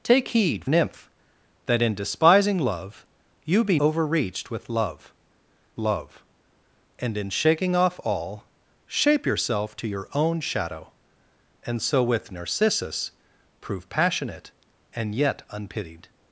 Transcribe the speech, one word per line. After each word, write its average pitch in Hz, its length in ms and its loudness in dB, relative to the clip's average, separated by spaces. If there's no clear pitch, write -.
Take 262 260 4
heed, 175 380 2
nymph, 147 420 0
that 120 160 2
in 113 120 2
despising 185 640 4
love, 98 480 -4
you 202 200 2
be 190 160 2
overreached 151 720 0
with 113 200 -8
love 107 440 -2
love, 101 460 -4
and 113 180 -4
in 101 140 -4
shaking 170 460 2
off 180 280 0
all, 98 440 -4
shape 294 400 0
yourself 107 520 -2
to 113 100 -6
your 98 260 -4
own 165 260 0
shadow, 82 540 -6
and 117 180 -4
so 131 220 2
with 117 280 0
Narcissus - 800 -2
prove 95 280 -8
passionate 143 600 -4
and 107 200 -4
yet 131 360 0
unpitied. 95 600 -10